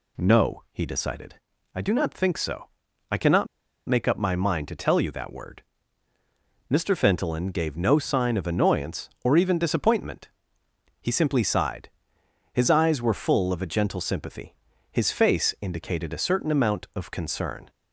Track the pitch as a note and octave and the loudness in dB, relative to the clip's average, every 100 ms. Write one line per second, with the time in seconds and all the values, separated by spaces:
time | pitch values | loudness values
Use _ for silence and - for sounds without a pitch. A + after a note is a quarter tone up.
0 | _ - F2+ A2+ C2+ - _ - D#2 C2+ | _ -2 6 6 6 -2 _ -6 -4 -2
1 | - - - - _ _ _ - G2 A#3+ | -4 -6 -12 -18 _ _ _ -6 -2 0
2 | D#4 - F#3 D#3+ - - - _ _ _ | -2 0 -2 0 -4 -6 -10 _ _ _
3 | _ G2+ - F#3 - _ _ _ - B2 | _ 0 4 4 0 _ _ _ -2 0
4 | B2+ A2 G2+ F2+ G2 E2+ D2 D#2+ - F3 | 0 0 0 0 0 0 -4 -4 0 2
5 | F2 C2 G#1 B1+ G#1 - _ _ _ _ | 0 -4 -10 -10 -14 -18 _ _ _ _
6 | _ _ _ _ _ _ _ D3+ - F#3+ | _ _ _ _ _ _ _ 0 2 2
7 | G#2+ F2+ F2 D#2+ F#2 F2 D#2+ D2+ F#2 D3+ | 4 4 0 -2 -2 -2 -4 0 2 2
8 | - C3+ B2 A2 F2 F2 F3 G#2+ C#2+ - | 2 -2 0 0 0 2 2 2 -2 -10
9 | - _ B2 D3+ F#3 E3+ E3 E3 - A#3 | -16 _ 2 2 4 0 0 2 2 0
10 | D2 - - _ _ _ _ _ _ _ | -4 -12 -16 _ _ _ _ _ _ _
11 | - - D3+ C3 G#2 G2+ C#2+ A1+ - _ | -4 0 0 2 2 0 -2 -6 -18 _
12 | _ _ _ _ _ - B2+ D3+ D#3+ C#3+ | _ _ _ _ _ -2 4 4 4 2
13 | A#2+ G#2+ - B2+ F#2 F2 F2+ - G2+ F#2 | 0 0 2 2 2 -2 -2 -2 -2 -2
14 | - F2 D2+ - - _ _ _ _ - | -4 -4 -6 -12 -14 _ _ _ _ -2
15 | A2 - A3 F2 - - G2 E2+ - E2+ | -2 2 2 2 -2 -4 -6 -6 -4 -4
16 | D#2+ D2+ - F#3 D#3 D3+ A2+ G2+ - - | -4 -6 -2 -2 0 0 2 0 -4 -10
17 | - - D#2 - D#2+ A1 - _ _ | -8 -8 -6 -6 -6 -6 -16 _ _